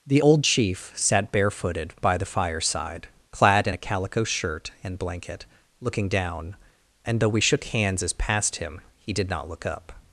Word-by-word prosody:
The 140 0 +4
old 150 0 +7
chief 100 -8 +2
sat 105 +1 +3
barefooted 100 -3 -1
by 90 - +3
the 100 - -4
fireside, 85 -4 -2 0.2
clad 100 +3 +5
in 100 - 0
a 90 - -6
calico 95 +4 -3
shirt - - -3
and 90 -2 -8
blanket, 90 -2 -9 0.3
looking 100 -3 -3
down, 90 -1 -3 0.5
and 115 -1 -1
though 110 - +4
we 105 0 +1
shook 140 +7 +4
hands 100 -5 0
as 90 -1 0
passed 105 -2 0
him - - -9 0.2
he - - -7
did 100 -1 -2
not 90 - -5
look - - -12
up. - - -8
100 Hz, 180 wpm, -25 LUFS, 90-110 Hz, 0.5 s, old